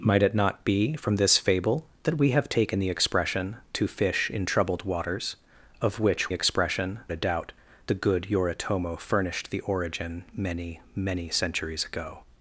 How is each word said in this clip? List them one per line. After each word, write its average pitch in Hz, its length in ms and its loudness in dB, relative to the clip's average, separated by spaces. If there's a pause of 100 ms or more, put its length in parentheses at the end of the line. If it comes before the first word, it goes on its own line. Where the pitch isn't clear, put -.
Might 101 200 6
it 98 100 4
not 104 320 0
be 104 300 2
from 104 220 0
this 98 200 6
fable 104 480 2 (180)
that 156 140 0
we 143 140 4
have 135 180 2
taken 104 300 2
the 95 100 2
expression, 92 680 0 (160)
"to - 140 0
fish - 440 0
in 95 160 -2
troubled 90 360 0
waters," 90 520 -4 (440)
of 113 200 0
which 101 340 2
expression 95 680 0 (100)
a 82 40 -2
doubt 82 360 -2 (360)
the - 60 0
good 92 360 2
Yoritomo 90 680 0
furnished - 540 -2
the 98 100 -4
origin 87 600 -4 (100)
many, 87 460 -4 (160)
many 92 340 -2
centuries 80 540 -4
ago? 78 400 -8 (180)